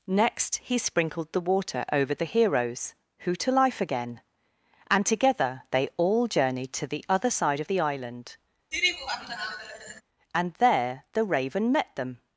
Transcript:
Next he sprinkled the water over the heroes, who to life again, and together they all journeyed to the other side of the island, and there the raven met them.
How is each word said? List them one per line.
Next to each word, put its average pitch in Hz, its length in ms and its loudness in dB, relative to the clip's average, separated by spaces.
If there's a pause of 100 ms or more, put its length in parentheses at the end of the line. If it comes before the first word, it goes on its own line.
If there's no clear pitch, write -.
Next 202 500 0
he - 200 -2
sprinkled 165 540 -2
the 180 140 0
water 185 460 0
over 143 240 2
the 170 100 -2
heroes, 143 720 0 (240)
who 180 160 -2
to - 160 -2
life 262 300 2
again, 120 400 -4 (680)
and 196 160 4
together 160 680 2
they 135 240 2
all 214 320 2
journeyed 131 460 0
to - 140 -6
the 147 200 -6
other 190 220 2
side 147 300 0
of 151 100 -6
the 190 140 0
island, 127 560 -4 (2000)
and 175 200 0
there 139 600 2
the 220 100 2
raven 185 480 0
met - 240 0
them. 127 240 -6 (160)